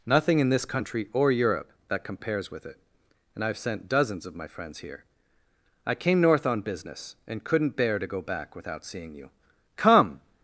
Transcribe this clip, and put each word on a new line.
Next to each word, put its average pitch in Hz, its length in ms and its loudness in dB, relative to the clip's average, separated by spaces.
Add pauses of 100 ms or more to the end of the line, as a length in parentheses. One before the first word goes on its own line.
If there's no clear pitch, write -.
Nothing 151 340 4
in 131 100 2
this 127 160 2
country 120 480 -4
or 139 180 4
Europe 113 400 0 (180)
that 98 140 -4
compares 101 460 -6
with 82 160 -14
it, 78 120 -16 (580)
and 110 80 -6
I've 107 140 -4
sent 95 300 -6
dozens 113 380 0
of 85 100 -12
my 82 120 -10
friends 80 320 -14
here. 71 240 -12 (840)
I 120 100 0
came 180 260 4
north 160 240 6
on 117 160 0
business 90 540 -10 (120)
and 110 160 -8
couldn't 151 320 0
bear 113 240 0
to 95 80 -4
go 95 140 -6
back 82 340 -8
without 82 300 -10
seeing 82 280 -12
you. 67 160 -16 (460)
Come! 135 460 6 (220)